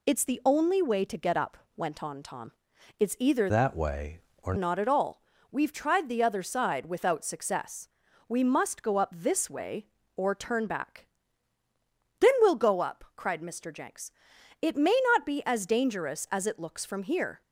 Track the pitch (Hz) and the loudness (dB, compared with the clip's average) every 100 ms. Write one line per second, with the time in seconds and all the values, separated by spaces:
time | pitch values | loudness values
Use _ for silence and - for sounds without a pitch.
0 | - 262 - 254 269 294 330 381 311 196 | 0 0 -2 0 2 4 4 2 2 0
1 | 196 185 180 160 139 - _ - 160 151 | -2 -2 0 0 -2 -8 _ -6 -6 -6
2 | 151 139 143 127 113 _ _ _ - _ | -10 -10 -14 -14 -14 _ _ _ -20 _
3 | 202 - 254 254 190 107 131 80 78 71 | 0 2 2 2 4 4 4 0 -2 -2
4 | 73 82 _ _ - 98 175 175 214 277 | -8 -12 _ _ -4 -2 -2 0 2 2
5 | 170 - _ _ _ 262 302 - 294 359 | 0 -6 _ _ _ -2 -2 -2 0 0
6 | 285 233 233 202 175 247 220 139 156 175 | 0 0 0 0 -4 -2 -2 -2 -4 -2
7 | 190 165 - 165 - 185 - - - _ | 0 0 -4 -8 -4 -4 -6 -16 -18 _
8 | _ _ _ 240 254 285 392 - 226 196 | _ _ _ 0 4 4 2 -2 -2 0
9 | 190 170 208 370 - 135 90 160 - _ | 0 -2 0 0 -2 -8 -8 -8 -10 _
10 | _ - 190 196 - 233 214 151 - - | _ -4 -2 -2 -4 -4 -2 -6 -8 -14
11 | _ _ _ _ _ _ _ _ _ _ | _ _ _ _ _ _ _ _ _ _
12 | _ _ 440 539 427 240 220 185 156 - | _ _ 6 8 6 6 2 2 -2 -6
13 | - - 202 165 170 - 170 156 131 - | -20 -8 -6 -6 -8 -12 -14 -14 -16 -16
14 | - _ _ - - _ 320 285 311 508 | -18 _ _ -20 -20 _ -2 2 2 4
15 | 508 466 - 285 - 240 185 226 269 196 | 4 2 2 -4 -2 -4 0 2 2 -2
16 | 151 151 - 196 196 - 165 - - 196 | -6 -6 -4 -4 -4 -6 -10 -10 -8 -8
17 | 190 339 165 - _ | -4 -4 -4 -8 _